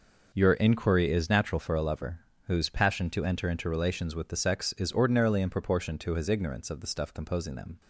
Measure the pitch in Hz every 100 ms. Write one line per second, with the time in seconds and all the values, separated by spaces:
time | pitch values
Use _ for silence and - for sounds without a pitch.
0 | _ _ _ - 95 - 110 113 110 92
1 | 85 85 80 104 - 82 - 80 78 78
2 | 65 85 _ _ - 87 80 - 98 -
3 | 87 - 85 90 87 85 85 80 87 -
4 | 85 80 80 85 95 92 - - 90 -
5 | 123 123 113 101 92 92 - 90 - 80
6 | - 82 78 107 85 60 - 76 - -
7 | 73 - 78 87 - 62 - 87